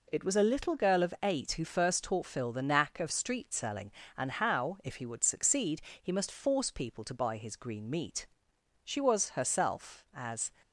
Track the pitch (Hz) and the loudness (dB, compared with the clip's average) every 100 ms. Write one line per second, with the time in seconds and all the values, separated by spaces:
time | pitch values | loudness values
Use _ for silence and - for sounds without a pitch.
0 | - 151 185 202 208 277 - 320 196 185 | -4 -2 2 4 4 4 0 2 4 6
1 | 175 - 202 160 - - 160 - 175 - | 4 0 0 0 -2 -4 -2 2 2 2
2 | - 185 - - 120 117 139 147 147 - | 0 -2 -2 -4 -2 -2 2 4 2 -2
3 | 165 - - 247 - - 113 104 101 - | -4 -2 -2 -4 -4 -4 -4 -4 -8 -14
4 | - - 131 - 226 160 135 196 131 - | -16 -6 -4 0 0 2 0 -4 -10 -8
5 | 120 117 - - - 285 190 156 - - | -8 0 0 2 2 2 2 -2 -6 -10
6 | - 185 - - 277 269 - - 120 - | -2 -2 -2 -2 2 2 2 -4 -6 -6
7 | - 123 120 110 110 - 123 107 107 165 | -10 -2 -2 0 -8 -8 -8 -6 -4 -4
8 | 113 - - _ _ _ _ _ - 285 | -4 -8 -12 _ _ _ _ _ -6 2
9 | 277 214 - - 127 - 151 - - - | 4 4 2 -2 0 2 2 0 -10 -20
10 | _ 156 120 113 - _ _ | _ -10 -8 -6 -8 _ _